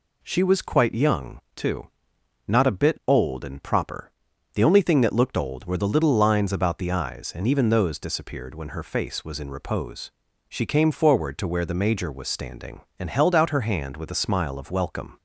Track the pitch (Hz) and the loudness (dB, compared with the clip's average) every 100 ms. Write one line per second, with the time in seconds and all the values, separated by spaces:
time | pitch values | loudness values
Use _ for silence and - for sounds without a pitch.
0 | _ _ - - 185 190 - 147 120 113 | _ _ -4 0 2 2 2 2 2 2
1 | 147 87 60 58 _ - 135 69 - _ | 2 2 -2 -14 _ -6 -4 -4 -8 _
2 | _ _ _ _ - 113 135 98 147 - | _ _ _ _ 0 2 2 2 0 0
3 | - 139 80 65 69 69 - 98 - - | 2 2 2 -4 -8 -10 -2 -2 -2 -10
4 | - _ _ _ _ - 120 202 180 151 | -14 _ _ _ _ 2 6 6 6 4
5 | 117 87 127 - 67 65 85 90 101 110 | 4 2 2 0 -4 -6 -4 -2 0 2
6 | 160 113 107 104 98 95 87 85 87 90 | 2 4 4 4 0 0 -2 -2 -2 -2
7 | 67 60 - 82 104 139 113 113 90 73 | -4 -8 -10 -4 0 2 2 2 2 -2
8 | 82 - 76 69 64 73 78 85 80 120 | -8 -8 -8 -10 -10 -10 -8 -8 -6 -6
9 | 69 - 80 73 71 67 - 107 64 58 | -6 -8 -10 -8 -8 -10 -4 -4 -4 -10
10 | - _ _ _ _ - 117 151 160 - | -18 _ _ _ _ -6 0 2 2 4
11 | 156 120 73 69 92 87 82 85 104 110 | 4 4 0 -4 -2 -2 -2 0 0 0
12 | 85 65 65 - 64 60 60 - _ _ | -4 -8 -8 -8 -8 -10 -12 -14 _ _
13 | 92 127 160 156 160 143 110 92 69 73 | -4 2 2 4 2 0 0 -2 -4 -8
14 | 78 90 - 95 78 67 69 92 92 - | -8 -6 -2 0 0 -4 -4 -4 -2 -6
15 | 55 - | -12 -14